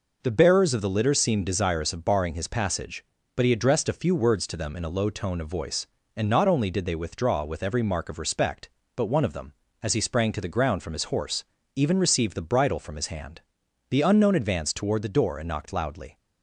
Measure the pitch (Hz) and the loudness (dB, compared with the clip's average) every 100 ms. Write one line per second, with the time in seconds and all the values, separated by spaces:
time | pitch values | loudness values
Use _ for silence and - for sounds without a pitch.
0 | _ _ 131 107 165 185 185 123 98 98 | _ _ -2 6 8 8 4 2 0 2
1 | 123 143 - 107 95 92 95 82 78 85 | 2 2 2 0 0 0 0 0 -2 -4
2 | 95 101 87 78 - 120 98 - - - | 0 2 0 -4 -6 -4 -2 -4 -8 -14
3 | _ _ _ - 123 113 123 156 - - | _ _ _ 0 2 4 2 2 0 -2
4 | 165 170 117 104 - 82 76 82 82 92 | 0 2 2 2 -2 -6 -6 -4 -4 -2
5 | 107 - 98 87 78 87 67 - - _ | -2 -2 -4 -4 -4 -6 -4 -8 -10 _
6 | _ - 107 120 196 160 101 98 87 82 | _ -4 0 2 4 2 0 -2 -2 -4
7 | 82 - 123 82 76 80 95 123 110 87 | -6 -2 0 0 -2 -4 -2 0 0 -2
8 | - 80 76 - 110 - - _ _ - | -4 -8 -6 -2 -2 -4 -16 _ _ -6
9 | 104 147 117 73 67 _ _ _ 110 110 | -2 0 0 -4 -14 _ _ _ -4 -2
10 | - 120 110 104 90 110 131 92 - 80 | 0 0 0 0 -4 0 0 0 -4 -8
11 | - 120 73 - - _ _ - 143 190 | -4 -4 -4 -8 -10 _ _ -2 2 2
12 | 175 - 110 - 80 120 139 80 - 76 | 2 2 0 -2 0 2 2 -2 -6 -10
13 | - 80 69 - _ _ _ _ _ 127 | -8 -8 -10 -16 _ _ _ _ _ 0
14 | 156 214 208 185 107 90 76 - 101 107 | 4 6 6 2 0 -2 -4 -4 -2 -2
15 | 107 117 104 71 82 76 - 95 78 76 | 0 0 0 -2 -6 -6 -4 -4 -4 -8
16 | 71 _ _ _ | -16 _ _ _